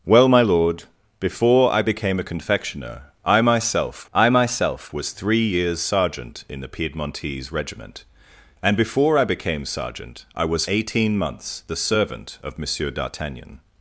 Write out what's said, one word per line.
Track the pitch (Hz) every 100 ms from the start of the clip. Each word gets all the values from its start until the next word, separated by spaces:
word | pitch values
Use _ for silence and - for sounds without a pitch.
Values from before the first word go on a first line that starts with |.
"Well, | - 113 131
my | 123
lord, | 113 85 82 82 - _ _ _
before | 95 - 117 123 127
I | 110
became | 110 101 101 92
a |
confectioner | 90 85 - 101 - - 60 58 69 _
I | - 107
myself | 117 117 110 87 65 - -
I | 95 113
myself | 127 120 - 87 65 -
was | 73 -
three | - 98 113
years | 113 87 87 82
sergeant | - 98 90 69 60 - -
in | 69
the | 67
Piedmontese | - 80 76 73 - 76 67 67
regiment, | 80 71 57 52 - - _ _ - _ _
and | 98 101
before | 110 - 147 151
I |
became | 113 - 92 76
sergeant | 67 - 60 - 58 60 -
I | -
was | 80 80 -
eighteen | 104 110 117 110 104
months | 78 60 - - -
the | -
servant | - 107 101 58 - -
of | 69 69
Monsieur | 76 - 71
d'Artagnan." | 73 64 - 76 64 - 67 _ _